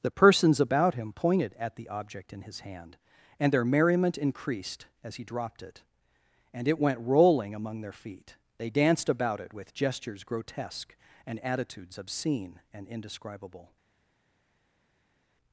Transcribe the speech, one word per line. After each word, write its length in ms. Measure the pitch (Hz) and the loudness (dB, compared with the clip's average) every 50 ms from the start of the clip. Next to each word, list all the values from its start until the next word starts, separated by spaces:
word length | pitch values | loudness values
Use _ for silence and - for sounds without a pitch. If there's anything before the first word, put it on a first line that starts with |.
The 100 | - 127 | -4 -6
persons 480 | _ - 190 196 185 - - 160 147 - | _ 8 8 8 8 8 4 4 4 4
about 360 | 139 120 131 143 165 185 - | 2 2 4 4 4 2 0
him 180 | 123 110 107 - | -2 -8 -10 -8
pointed 400 | - - 170 185 190 131 101 - - | -2 0 2 2 2 0 -2 -4 -8
at 160 | 113 113 _ | -8 -8 _
the 140 | - 113 - | -12 -14 -10
object 440 | 101 104 104 101 - 101 92 - 107 | -10 -10 -10 -10 -14 -16 -14 -14 -16
in 100 | 98 95 | -14 -14
his 180 | 104 101 - | -14 -16 -14
hand 360 | - 101 95 87 85 82 - _ _ _ _ _ _ _ _ _ | -14 -14 -14 -14 -16 -18 -20 _ _ _ _ _ _ _ _ _
and 120 | 147 143 | 2 4
their 140 | 139 127 117 | 4 4 4
merriment 520 | 120 139 151 160 175 175 180 180 180 170 | 4 4 4 6 6 4 4 2 2 0
increased 680 | - 147 139 127 - - 151 123 101 92 - - _ - _ _ _ - | 0 -2 -2 -2 -2 -6 -6 -6 -6 -8 -12 -14 _ -18 _ _ _ -14
as 120 | 117 - | -14 -12
he 80 | - 117 | -12 -12
dropped 380 | 101 113 120 117 110 _ - | -8 -6 -6 -6 -6 _ -14
it 220 | 92 82 _ - _ _ _ _ _ _ _ _ _ _ _ _ _ _ - | -16 -16 _ -20 _ _ _ _ _ _ _ _ _ _ _ _ _ _ -10
and 140 | 120 120 | -2 0
it 120 | 139 160 156 | 0 0 2
went 200 | 147 143 131 117 | 2 0 0 0
rolling 560 | 117 120 135 147 175 180 160 131 104 101 104 | 0 2 6 8 8 8 6 4 0 -4 -6
among 260 | 107 107 110 110 110 | -6 -6 -8 -8 -8
their 120 | 107 101 - | -10 -10 -12
feet. 420 | - - 113 95 - _ - - _ _ _ _ | -12 -14 -14 -14 -14 _ -20 -20 _ _ _ _
They 120 | _ 117 117 | _ -10 -2
danced 400 | 110 143 147 160 165 - - - | 2 4 4 4 4 2 2 -2
about 300 | 135 117 123 117 104 101 | 0 0 0 -2 -2 -4
it 160 | 90 92 | -8 -12
with 200 | 104 104 95 - | -12 -14 -16 -14
gestures 500 | _ - 139 135 123 - - 117 104 95 | _ -2 -2 -2 -2 -4 -10 -10 -12 -12
grotesque 720 | - - 120 113 110 - - 151 123 95 - - - _ _ _ _ _ - _ _ | -10 -8 -8 -8 -8 -10 -10 -10 -10 -10 -12 -14 -16 _ _ _ _ _ -20 _ _
and 160 | - 117 110 | -12 -12 -8
attitudes 560 | - 127 127 127 123 - - 107 92 87 - - | -4 -4 -2 -2 -4 -8 -10 -18 -16 -16 -16 -16
obscene 640 | 92 - - - - 160 147 120 95 87 87 85 _ _ | -12 -10 -10 -6 -2 -2 -2 -2 -6 -10 -16 -20 _ _
and 140 | - 104 98 | -18 -18 -14
indescribable. 840 | 95 117 113 104 107 - - - 107 101 98 101 92 - 90 87 _ _ _ _ _ _ _ _ _ _ _ _ _ _ _ _ _ _ _ _ _ _ _ _ _ _ _ _ _ _ _ _ _ _ _ _ _ | -12 -12 -12 -12 -12 -14 -14 -14 -14 -14 -14 -16 -18 -18 -20 -20 _ _ _ _ _ _ _ _ _ _ _ _ _ _ _ _ _ _ _ _ _ _ _ _ _ _ _ _ _ _ _ _ _ _ _ _ _